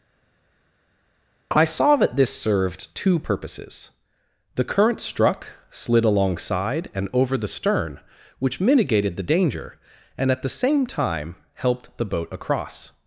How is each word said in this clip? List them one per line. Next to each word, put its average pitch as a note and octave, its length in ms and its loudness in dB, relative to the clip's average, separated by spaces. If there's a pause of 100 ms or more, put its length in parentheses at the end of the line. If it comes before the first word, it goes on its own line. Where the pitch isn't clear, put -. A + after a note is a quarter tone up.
(1500)
I D#3+ 120 6
saw C#4+ 300 4
that G#3+ 200 0
this C3+ 180 4
served F#2+ 600 0
two F3+ 240 2
purposes: - 720 -6 (640)
the A#2 100 0
current A#3 380 2
struck, - 460 0 (220)
slid A#2 320 2
alongside, G2+ 920 0
and G2 180 -4
over B2+ 240 0
the A2 160 -4
stern, A2 480 -2 (380)
which C3 200 -2
mitigated B2 600 2
the F2+ 120 -6
danger, C3 520 -2 (360)
and C3 140 -2
at B2+ 140 -2
the C3 120 -4
same C#4 300 2
time E2+ 520 -4 (180)
helped - 420 -4
the A#2 80 -2
boat F2+ 240 -4
across. F#2 600 -6 (140)